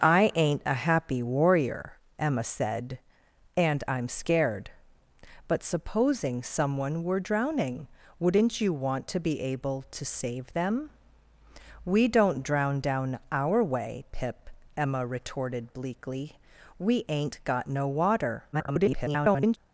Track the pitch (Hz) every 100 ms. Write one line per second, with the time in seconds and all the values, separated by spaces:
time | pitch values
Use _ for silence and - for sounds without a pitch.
0 | 160 175 208 - 151 147 - 127 147 165
1 | - 131 120 131 170 180 123 - - -
2 | _ - 151 127 117 - 113 110 123 131
3 | _ _ _ _ - - 165 143 - 127
4 | 120 - - 165 139 101 - - - _
5 | _ _ - - - 170 - 165 - 214
6 | 262 262 135 123 - - 143 139 135 160
7 | 170 190 185 214 269 302 135 127 147 -
8 | - - 175 190 233 - 208 151 131 131
9 | - 180 165 147 131 135 139 135 131 -
10 | 139 - 123 123 123 170 180 233 302 -
11 | - - _ _ - - - - - 202
12 | 240 233 196 135 131 147 139 139 139 135
13 | 131 127 - 143 143 220 190 127 113 120
14 | - - 123 - - - - - 143 135
15 | 123 127 - - 127 123 117 131 131 120
16 | - 131 151 - - - - - 185 247
17 | - 147 147 - - 127 - 139 139 139
18 | 180 220 127 113 - 151 - 143 175 135
19 | 151 147 147 180 185 226 _